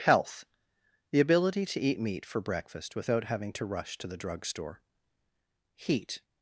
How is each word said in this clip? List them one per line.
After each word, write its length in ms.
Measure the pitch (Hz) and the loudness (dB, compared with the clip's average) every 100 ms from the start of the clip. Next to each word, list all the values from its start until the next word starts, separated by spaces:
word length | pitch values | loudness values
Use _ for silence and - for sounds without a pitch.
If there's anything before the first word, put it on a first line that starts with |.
HEALTH. 420 | - 123 - - - _ _ _ _ _ _ | 8 6 4 -12 -20 _ _ _ _ _ _
The 80 | 143 | 4
ability 480 | 143 170 185 196 196 | 6 6 4 -2 -4
to 140 | - | 0
eat 180 | 139 95 | 0 0
meat 260 | 110 92 | -2 -4
for 160 | - 117 | -4 -4
breakfast 540 | 95 87 - - - | -2 -4 -4 -12 -8
without 300 | 110 95 117 | -6 0 0
having 280 | 110 110 104 | 0 -4 -4
to 120 | - 104 | -6 -6
rush 320 | 92 - - | -6 -6 -10
to 80 | 92 | -10
the 100 | 90 | -6
drugstore. 640 | 92 85 - - 76 78 _ _ _ _ _ _ _ _ _ | -6 -6 -8 -8 -10 -12 _ _ _ _ _ _ _ _ _
HEAT. 480 | _ - 131 - - _ _ | _ 0 0 0 -14 _ _